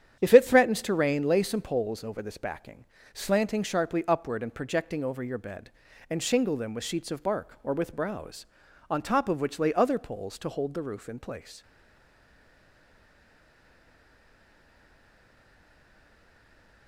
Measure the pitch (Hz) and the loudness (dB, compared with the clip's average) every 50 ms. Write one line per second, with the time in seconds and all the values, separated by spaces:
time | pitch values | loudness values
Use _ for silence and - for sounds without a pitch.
0 | _ _ _ _ - 175 214 254 262 - 254 254 247 226 220 - - - 196 160 | _ _ _ _ 4 10 10 10 10 10 6 6 6 6 0 -2 0 -2 0 2
1 | 151 143 143 147 143 143 165 196 196 - - 214 - - 147 123 110 104 110 - | 2 2 2 0 2 2 2 2 2 0 -4 -6 -4 -2 -2 -2 0 -2 -6 -6
2 | - 113 104 110 104 104 - - - 101 80 - - - 53 - - _ _ - | -8 -8 -8 -8 -10 -10 -10 -8 -8 -8 -8 -10 -14 -20 -20 -20 -20 _ _ -20
3 | - - - - - - 196 208 220 208 220 214 196 - - 180 165 160 - 170 | -20 -20 -14 -10 -2 0 2 2 2 0 -2 -4 -4 0 0 0 0 0 -2 -2
4 | 165 - 170 165 - 139 120 110 120 117 - - 143 127 - 165 160 - 170 151 | 2 2 0 0 0 -6 -6 -4 -6 -8 -8 -8 -8 -2 -2 -2 -2 -2 -6 -4
5 | 135 131 131 131 127 123 127 113 - 101 95 92 - - _ _ _ - - - | -4 -4 -4 -6 -6 -8 -8 -8 -8 -12 -14 -14 -16 -20 _ _ _ -20 -20 -20
6 | - _ 160 165 - - 247 247 262 202 156 123 117 110 110 120 - - - 165 | -10 _ -6 -4 0 2 2 2 2 2 0 -2 -4 -6 -6 -8 -6 -4 -6 -6
7 | - - 160 139 - 190 214 165 85 - - - - - 139 160 170 165 160 147 | -6 -6 -10 -4 -2 -4 -4 -4 -6 -12 -20 -10 -6 -4 -2 -2 -2 -4 -4 -6
8 | 156 196 208 107 80 - - - - _ _ _ _ - - - - _ 151 151 | -4 -4 -6 -8 -12 -14 -16 -18 -20 _ _ _ _ -20 -20 -20 -6 _ -4 -4
9 | 147 - 226 277 269 208 170 139 143 139 - - 156 160 151 175 240 254 277 226 | 0 2 2 2 2 2 -2 0 -2 -4 -2 0 0 2 4 4 2 2 2 -4
10 | - - 117 101 98 98 - - - 160 - - 139 143 143 170 151 135 104 98 | -4 -8 -10 -10 -10 -10 -10 -8 -10 -6 -4 -4 -6 -4 -6 -8 -8 -8 -10 -10
11 | - - 113 123 - - 131 92 - - - - _ _ _ _ _ _ _ _ | -10 -14 -14 -12 -12 -12 -12 -12 -14 -18 -20 -20 _ _ _ _ _ _ _ _
12 | _ _ _ _ _ _ - - _ _ _ _ _ _ _ _ _ _ - - | _ _ _ _ _ _ -20 -20 _ _ _ _ _ _ _ _ _ _ -20 -20
13 | _ _ _ _ _ _ _ _ _ _ _ _ _ _ _ _ _ _ _ _ | _ _ _ _ _ _ _ _ _ _ _ _ _ _ _ _ _ _ _ _
14 | _ _ _ _ _ _ - _ _ _ _ _ _ _ _ _ _ _ _ _ | _ _ _ _ _ _ -20 _ _ _ _ _ _ _ _ _ _ _ _ _
15 | _ _ _ _ _ _ _ _ _ _ - _ - _ _ _ _ _ - - | _ _ _ _ _ _ _ _ _ _ -20 _ -20 _ _ _ _ _ -20 -20
16 | - _ _ _ _ _ _ _ _ _ - - _ _ - _ - | -20 _ _ _ _ _ _ _ _ _ -20 -20 _ _ -20 _ -20